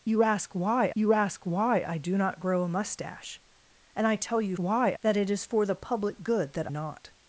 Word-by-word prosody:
You 220 Hz, 0 st, +4 dB
ask 215 Hz, -3 st, 0 dB
why 215 Hz, +7 st, +2 dB
you 215 Hz, 0 st, +4 dB
ask 205 Hz, -4 st, 0 dB
why 210 Hz, +7 st, +2 dB
I 170 Hz, -, -3 dB
do 180 Hz, +5 st, -1 dB
not 190 Hz, -1 st, 0 dB
grow 185 Hz, -1 st, 0 dB
a 180 Hz, -, -2 dB
mustache, 195 Hz, +4 st, -5 dB, 0.5 s
and 220 Hz, -, +1 dB
I 220 Hz, -, +4 dB
tell 225 Hz, +2 st, -1 dB
you 190 Hz, -3 st, -3 dB
why 220 Hz, +7 st, +2 dB
that 215 Hz, -2 st, +2 dB
it 200 Hz, -1 st, +1 dB
is 205 Hz, -2 st, -1 dB
for 215 Hz, -2 st, +2 dB
the 195 Hz, -2 st, -1 dB
public 205 Hz, 0 st, -4 dB
good 195 Hz, -12 st, 0 dB
that 160 Hz, -3 st, -4 dB
not. 150 Hz, +1 st, -8 dB
205 Hz, 215 wpm, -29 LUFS, 180-220 Hz, 0.5 s, You